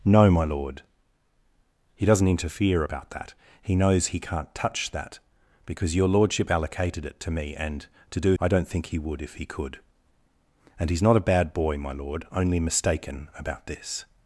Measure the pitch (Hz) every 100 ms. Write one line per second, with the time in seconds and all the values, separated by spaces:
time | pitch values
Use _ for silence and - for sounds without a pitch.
0 | 101 107 104 87 78 71 69 67 _ _
1 | _ _ _ _ _ _ _ _ _ _
2 | 98 104 95 90 80 - 98 87 73 71
3 | - - - _ _ _ - 92 95 95
4 | - 82 - 82 73 - - - - 73
5 | - - _ _ _ _ - 85 87 87
6 | 92 98 107 - - 87 80 - 90 -
7 | 73 - - 80 73 73 78 73 - _
8 | _ 98 95 92 90 92 85 90 - 82
9 | 78 69 71 - 76 - 69 - _ _
10 | _ _ _ _ _ _ _ - 85 87
11 | 107 113 87 92 82 87 78 71 71 69
12 | 69 80 - 92 90 87 82 - - 80
13 | - 67 73 - 76 - - - - -
14 | - _